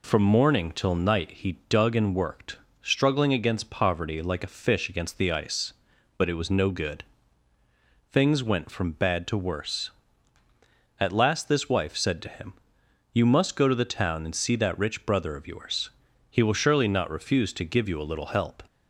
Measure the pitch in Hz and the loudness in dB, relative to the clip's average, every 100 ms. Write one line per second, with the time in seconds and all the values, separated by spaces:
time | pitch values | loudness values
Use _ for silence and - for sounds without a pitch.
0 | - 110 101 110 147 131 82 - 95 87 | 2 2 6 6 4 2 -2 -2 -2 2
1 | 90 107 80 - 98 85 _ 107 117 113 | 2 0 -2 -8 -8 -8 _ 2 4 2
2 | 104 92 85 - - - _ _ - - | 0 0 -2 -6 -18 -18 _ _ -6 2
3 | 139 139 143 131 113 110 - - 101 85 | 2 4 2 2 0 -2 -6 0 0 0
4 | 80 80 85 90 - - - 104 - - | -4 -4 -4 -4 -6 -4 0 0 0 -6
5 | - - 92 78 71 - - _ _ _ | -8 -2 -2 -2 -4 -8 -8 _ _ _
6 | _ _ 87 82 82 95 98 90 76 76 | _ _ -2 -2 0 2 2 0 -6 -8
7 | - _ _ _ _ _ _ _ _ _ | -18 _ _ _ _ _ _ _ _ _
8 | _ 139 139 147 117 92 73 - 90 78 | _ 2 4 2 2 -2 -2 -4 -4 0
9 | 95 87 85 107 90 76 - - - _ | 0 0 -2 -4 -4 -6 -8 -8 -10 _
10 | _ _ _ _ _ _ _ _ _ _ | _ _ _ _ _ _ _ _ _ _
11 | 98 101 127 160 - 143 - 117 76 - | -2 2 2 2 -2 -2 0 -2 -2 -4
12 | 107 82 - - - - _ _ _ _ | -4 -4 -8 -14 -16 -18 _ _ _ _
13 | _ 117 117 135 190 - 139 120 117 - | _ 2 4 4 2 2 2 2 -2 -2
14 | 90 80 80 - - 120 104 87 107 - | -2 -2 -6 -6 -2 0 0 0 -4 -4
15 | - 101 80 73 78 85 - - - _ | -2 -2 -2 -8 -12 -16 -8 -8 -8 _
16 | _ _ _ - 107 107 147 147 110 98 | _ _ _ 2 2 4 2 4 2 2
17 | 80 78 - 139 101 - 80 120 101 78 | -2 -8 0 0 0 -4 -2 -2 -2 -4
18 | 76 78 - 104 85 - - _ | -4 -6 -2 -2 -4 -10 -20 _